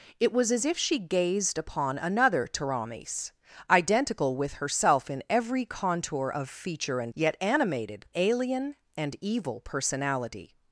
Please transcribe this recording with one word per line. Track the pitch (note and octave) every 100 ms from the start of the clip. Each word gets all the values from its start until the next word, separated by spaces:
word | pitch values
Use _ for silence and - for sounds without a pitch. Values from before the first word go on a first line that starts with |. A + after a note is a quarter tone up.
| - _
It | A#3
was | A#3 A#3
as | A#3+
if | C#4 F4
she | - D4
gazed | E3+ F#3 F3 G3 F#3+ D#3
upon | - D#3+ C#3 C#3
another | E3+ G#3 C4 E3 A#2
Taramis, | - C#3 B2+ A2+ A#2 - - - _ _ - -
identical | F3+ E3+ A3 C#4+ A3 C#3
with | C3 C#3+
herself | - C#3+ - F#3+ C#3 -
in | C3+ -
every | A#3 A3+ B3+
contour | B3 - F#3 F3 - C#3+ C3+
of | D3 C3+
feature | - F#3 D#3+ - B2+
and | A#2+
yet | C3 D#3 -
animated | F#3+ C#4+ A3 C3 G#2+ G#2 -
alien | E3 F#3+ B3 B3+ C4 C#4 - _ -
and | D3+ -
evil | G3+ A3+ C3+ A#2
personality. | - C#3 - C3+ C#3 C3+ A#2+ G#2 E2+ _ _